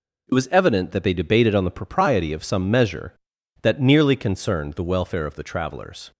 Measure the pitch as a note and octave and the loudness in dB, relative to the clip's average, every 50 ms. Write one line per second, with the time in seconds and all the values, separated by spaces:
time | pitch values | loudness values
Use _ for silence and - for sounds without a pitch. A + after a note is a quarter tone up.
0 | _ _ _ _ _ _ B2+ C3 C3 - E3+ F#3 F#3+ F3 A2+ F#2+ F2+ F2 - G2 | _ _ _ _ _ _ 0 0 0 4 2 4 4 4 2 2 -2 -2 -4 -2
1 | - G2+ F2+ E2+ F2 D2+ A2 A2+ A#2+ A2 G2+ G2+ F#2 F2 - - G2+ _ - - | 0 0 0 0 0 2 4 4 4 4 4 2 0 0 -4 -8 -14 _ 0 0
2 | F#3+ D3 B2+ F#2+ E2+ D2+ D2+ D#2 - - - F#2+ F#2 F#2+ A2 C3 B2 G2+ E2 A#1+ | 2 2 2 0 0 -2 -6 -6 -6 -4 -2 -2 0 0 2 2 2 0 -2 -10
3 | - - _ _ _ _ _ _ _ _ _ _ - A2+ A2+ D3 C3 B2+ C#3+ D#3 | -12 -14 _ _ _ _ _ _ _ _ _ _ -2 -2 0 2 4 4 6 6
4 | D3+ C#3 C3+ - - G#2 F#2+ - - A#2 G2 D#2+ D2 D2 D2+ - F2 E2+ F#2 F#2 | 4 4 2 0 0 -4 -4 -2 -2 -4 -2 -2 -4 -6 -6 -6 -4 -2 -2 -2
5 | F2+ - - F2 D2+ D2 - - D2+ - - F2 E2 D2 D2+ A#1+ G1+ G1+ - - | -2 -4 -4 -6 -6 -6 -8 -10 -14 -8 -8 -6 -6 -6 -8 -12 -14 -16 -16 -18
6 | - - _ | -20 -20 _